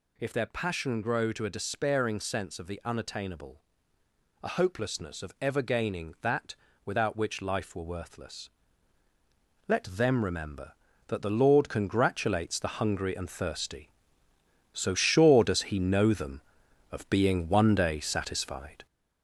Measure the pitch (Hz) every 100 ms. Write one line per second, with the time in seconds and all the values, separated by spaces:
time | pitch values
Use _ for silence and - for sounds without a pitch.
0 | _ _ 117 120 110 - 175 170 139 113
1 | 104 117 113 110 107 104 - - 143 139
2 | 120 107 - 117 92 - 87 101 117 117
3 | 104 110 98 80 71 65 _ _ _ _
4 | _ _ _ _ - - 180 - 104 -
5 | 78 - 95 - 139 139 120 120 110 90
6 | 80 - 113 135 - - _ _ - 101
7 | 110 107 107 - 95 95 - 90 82 87
8 | 92 - 67 - - _ _ _ _ _
9 | _ _ _ _ _ _ - 220 - 90
10 | 123 127 101 85 78 69 67 _ _ _
11 | - - 104 107 139 143 143 110 101 113
12 | 147 - 113 90 85 - 101 - 110 98
13 | 95 90 87 - 90 73 - 67 - _
14 | _ _ _ _ _ _ _ - 104 92
15 | - - 160 131 98 95 - 101 92 98
16 | 107 104 67 67 _ _ _ _ _ -
17 | - 98 98 92 80 101 110 98 85 76
18 | - 85 - - - 67 67 - - _
19 | _ _